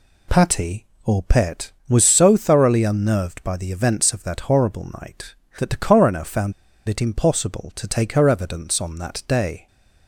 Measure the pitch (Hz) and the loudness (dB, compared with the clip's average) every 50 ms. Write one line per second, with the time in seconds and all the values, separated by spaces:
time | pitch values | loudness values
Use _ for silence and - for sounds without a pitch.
0 | _ _ _ _ _ - - 180 180 - - - 87 85 92 110 _ _ _ _ | _ _ _ _ _ 2 4 4 4 4 0 -4 -4 -6 -8 -10 _ _ _ _
1 | _ - 107 98 92 _ - 123 101 85 82 - - - _ _ _ - 123 120 | _ 0 0 0 2 _ 2 2 2 0 -6 -12 -16 -18 _ _ _ 0 2 4
2 | - - - - 170 190 220 196 - - 156 147 135 123 120 117 113 107 104 104 | 4 4 4 6 6 6 6 4 2 2 4 4 4 4 2 2 0 0 -2 -2
3 | 101 110 110 101 92 85 - - - 95 92 87 95 92 92 90 127 120 110 - | 0 0 0 -2 -2 -6 -10 -10 -8 -8 -8 -6 -6 -8 -6 -2 0 0 0 0
4 | - - - 101 - 95 85 - - - 135 139 127 104 - 90 87 87 - - | -2 -2 -4 -4 -8 -8 -8 -8 -2 0 2 2 2 0 -4 -8 -12 -12 -14 -14
5 | - - - _ - - - _ _ _ _ - 127 - - - - - 202 226 | -16 -18 -16 _ -20 -20 -20 _ _ _ _ -8 -4 -4 -4 -6 2 4 6 6
6 | 190 120 92 80 78 - - 110 101 101 98 _ _ _ _ _ _ 110 101 - | 6 4 2 -2 -8 -6 -4 -4 -4 -4 -6 _ _ _ _ _ _ -6 -4 -2
7 | 120 117 104 - - 165 - - - 95 - - - 78 - - - 101 - 117 | -2 -4 -2 0 0 0 0 0 -6 -6 -8 -10 -14 -14 -14 -12 -10 -6 -2 -2
8 | 113 107 - 147 147 143 123 87 90 87 87 82 80 80 - - 95 85 82 85 | -4 0 2 2 4 4 2 0 -4 -10 -10 -12 -8 -6 -6 -6 -6 -8 -8 -10
9 | 87 80 - - - - 135 123 104 85 78 - _ _ _ _ _ _ _ _ | -10 -10 -12 -12 -6 -4 -2 -2 -2 -4 -8 -12 _ _ _ _ _ _ _ _
10 | _ | _